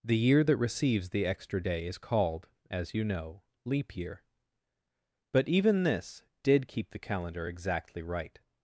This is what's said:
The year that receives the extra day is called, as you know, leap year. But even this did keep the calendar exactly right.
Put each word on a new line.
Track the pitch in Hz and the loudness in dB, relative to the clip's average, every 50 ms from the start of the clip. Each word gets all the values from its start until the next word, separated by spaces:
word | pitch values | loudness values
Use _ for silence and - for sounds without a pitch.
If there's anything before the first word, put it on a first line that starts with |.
| - | 0
The | 110 117 | 2 2
year | 113 117 123 135 151 156 | 4 6 6 6 6 6
that | 151 143 | 4 2
receives | 110 120 113 - - 156 135 117 101 92 90 | 2 0 -2 -2 -2 0 0 0 0 -2 -2
the | - 101 98 | -2 -2 0
extra | 87 95 - - - - 95 | 0 -2 -4 -6 -4 -4 -2
day | 90 95 87 82 85 | -2 -2 -2 -2 -4
is | 87 90 | -6 -8
called, | - - - 117 110 95 82 80 80 - _ _ _ _ _ | -10 -6 -2 0 2 2 0 -2 -6 -12 _ _ _ _ _
as | - 90 87 - - | -6 -6 -6 -4 -4
you | 107 110 | -4 -2
know, | 107 98 82 80 80 87 101 _ _ _ _ _ | -2 -4 -4 -6 -10 -14 -18 _ _ _ _ _
leap | 123 135 143 135 - - | -4 -4 -4 -4 -6 -8
year. | 92 85 85 - - _ _ _ _ _ _ _ _ _ _ _ _ _ _ _ _ _ _ _ _ _ _ | -8 -8 -8 -10 -14 _ _ _ _ _ _ _ _ _ _ _ _ _ _ _ _ _ _ _ _ _ _
But | - 131 131 | 2 2 2
even | - 170 190 190 220 208 190 180 | 4 2 4 4 4 4 4 2
this | 165 117 85 - - - - _ _ _ _ | 2 0 0 -4 -10 -18 -20 _ _ _ _
did | - 135 139 139 131 | 2 4 4 4 2
keep | - - 120 104 _ | -2 -6 -8 -8 _
the | - | -12
calendar | 104 - - 104 92 87 87 87 87 85 | -14 -6 -6 -4 -4 -4 -6 -6 -6 -8
exactly | 87 87 85 85 95 87 85 - - _ 87 | -8 -8 -6 -4 -2 -2 -2 -4 -8 _ -10
right. | 82 85 87 85 80 - _ - _ _ _ _ | -8 -6 -6 -6 -6 -8 _ -20 _ _ _ _